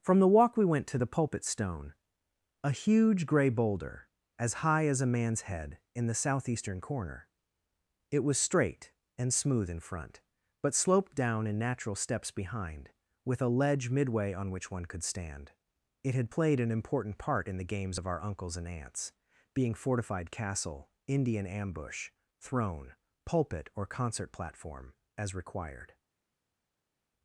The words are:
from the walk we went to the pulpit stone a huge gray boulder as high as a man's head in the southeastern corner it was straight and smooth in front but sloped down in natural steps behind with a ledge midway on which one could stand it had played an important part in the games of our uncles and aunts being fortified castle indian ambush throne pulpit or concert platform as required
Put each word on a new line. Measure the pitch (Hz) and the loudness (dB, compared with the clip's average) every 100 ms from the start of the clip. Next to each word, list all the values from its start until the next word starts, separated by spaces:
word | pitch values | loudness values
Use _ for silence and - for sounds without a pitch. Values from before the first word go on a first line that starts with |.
from | - 190 | 6 8
the | 190 | 10
walk | 208 233 226 | 10 8 6
we | |
went | 190 147 - | 4 4 2
to | |
the | 131 123 | 0 0
pulpit | - 151 - | 2 0 0
stone | - - 101 80 73 - _ _ _ _ _ _ | -6 -4 -2 -4 -10 -16 _ _ _ _ _ _
a | 143 | -2
huge | 127 - 220 220 196 | 0 4 6 6 4
gray | 151 151 135 | 4 4 4
boulder | 117 113 95 71 - - _ _ - | 4 2 0 -4 -12 -20 _ _ -4
as | 120 - | -4 0
high | 160 156 | 2 4
as | 156 131 | 2 2
a | 131 | 2
man's | 120 117 110 | 2 0 -2
head | - 87 73 78 _ | -4 -6 -8 -12 _
in | 120 117 | -2 -2
the | |
southeastern | 113 147 135 127 117 - 92 | 0 0 0 -2 -4 -4 -8
corner | - 143 85 62 - _ _ _ _ _ _ _ _ | -6 -6 -6 -10 -16 _ _ _ _ _ _ _ _
it | 143 | 0
was | 139 135 | 2 0
straight | - 180 101 - - _ _ - | 2 4 2 -2 -20 _ _ -4
and | 127 | 0
smooth | - 143 123 90 | 2 2 2 0
in | 82 | -4
front | - 90 67 - _ _ _ _ | -8 -10 -10 -16 _ _ _ _
but | 143 | -2
sloped | - - 190 196 | 2 4 4 4
down | - 123 110 110 | 0 2 2 0
in | 104 | 0
natural | 120 123 - | 0 -2 -4
steps | 98 - 113 - | -4 -2 -4 -4
behind | - 87 113 85 73 71 _ _ _ | -6 -6 -4 -6 -8 -16 _ _ _
with | - 123 | -4 0
a | 123 | 2
ledge | 120 143 143 120 | 2 2 2 0
midway | 135 135 110 101 | 0 2 0 0
on | 92 98 | -2 -4
which | 92 - | -6 -6
one | 92 87 | -8 -8
could | 90 | -6
stand | - 95 82 71 71 _ _ _ _ _ | -6 -6 -8 -12 -16 _ _ _ _ _
it | 135 | -2
had | 127 117 | -2 -2
played | - 160 139 | 0 2 4
an | 117 | 2
important | 110 - 139 104 98 | 0 0 -2 -2 -6
part | - 123 90 | -2 -2 -2
in | 92 | -6
the | 92 | -4
games | 101 95 90 | -4 -4 -4
of | 92 | -4
our | 85 | -4
uncles | 101 98 90 85 | -6 -6 -8 -6
and | 87 | -8
aunts | 85 65 - - _ _ _ _ | -10 -10 -12 -12 _ _ _ _
being | - 123 | 0 0
fortified | 107 135 123 - 95 85 | 0 0 0 0 -6 -6
castle | - 104 98 90 69 - _ - | -6 -4 -4 -6 -10 -16 _ -2
indian | 139 123 107 98 | 0 2 0 -2
ambush | 101 101 78 69 - - _ _ _ | -4 -4 -6 -10 -10 -12 _ _ _
throne | - 127 104 78 65 - _ _ - | -4 -2 -2 -4 -12 -20 _ _ 0
pulpit | 170 147 82 - | 0 0 -4 -8
or | - 98 | -8 -8
concert | - 120 107 95 | -2 -4 -4 -8
platform | - 85 - 87 69 65 _ _ - | -8 -12 -10 -14 -14 -16 _ _ -8
as | 104 | -6
required | 95 - 101 80 64 - _ _ _ _ _ _ _ _ _ _ _ _ _ | -6 -8 -8 -8 -10 -18 _ _ _ _ _ _ _ _ _ _ _ _ _